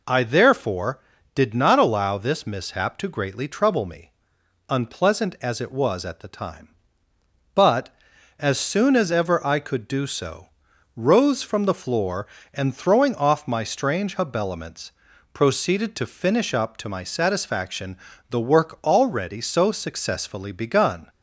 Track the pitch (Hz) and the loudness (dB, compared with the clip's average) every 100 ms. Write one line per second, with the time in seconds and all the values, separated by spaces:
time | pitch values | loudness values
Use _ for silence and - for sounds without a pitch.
0 | - 127 120 151 247 - 117 92 101 135 | 0 0 2 4 6 4 -2 -2 -4 -6
1 | _ _ _ - 127 117 147 262 165 104 | _ _ _ 0 0 2 4 4 4 2
2 | 98 101 113 156 - 101 - 98 95 - | 0 -2 -2 -4 -6 -8 -8 -4 -4 -4
3 | 196 131 95 98 143 - 214 170 95 - | -8 -4 -6 -6 -10 0 0 0 -6 -10
4 | - _ _ _ _ _ - 131 117 - | -20 _ _ _ _ _ -4 -2 -2 0
5 | 190 214 190 - 123 117 120 131 131 90 | 2 2 -4 -4 -6 -6 -6 -2 -2 -2
6 | 87 - 98 - 92 78 76 _ _ _ | -8 -12 -16 -10 -10 -12 -20 _ _ _
7 | _ _ _ _ _ - 190 120 - _ | _ _ _ _ _ 4 4 4 -4 _
8 | _ _ _ _ 143 131 - 196 262 254 | _ _ _ _ 0 0 0 2 4 4
9 | 185 170 170 170 143 147 - 131 104 139 | 2 0 2 0 2 -2 -2 -6 -4 -4
10 | 139 - 85 - - _ _ _ _ - | -4 -6 -8 -12 -18 _ _ _ _ -2
11 | 117 202 285 269 - 208 202 - - 120 | 6 6 6 0 -2 0 0 -2 0 0
12 | 95 90 - - - - 135 - 175 220 | 0 -4 -8 -16 -14 -4 -2 0 2 4
13 | 277 208 143 151 - 113 107 - 139 165 | 4 2 2 2 0 -4 -4 -4 -2 -2
14 | 202 - 151 113 101 87 82 - - _ | -4 -4 -4 -2 -4 -6 -10 -14 -18 _
15 | _ _ _ - 143 - - 196 220 - | _ _ _ 2 2 2 -2 -2 -4 -6
16 | 120 - 180 226 202 120 113 - 113 95 | -8 -2 0 0 0 -2 -4 -6 -8 -8
17 | 87 - 175 196 - 107 92 - 95 92 | -8 -2 -2 -2 -4 -6 -6 -8 -10 -12
18 | - - _ 120 117 156 160 - 156 190 | -18 -20 _ -4 4 4 4 -4 2 2
19 | 262 120 90 101 - 165 196 - 160 - | 2 -2 -6 -8 -2 2 2 0 -8 -6
20 | - 92 - 101 101 92 113 202 180 87 | -4 -4 -6 -8 -10 -8 0 2 2 -2
21 | 80 _ | -14 _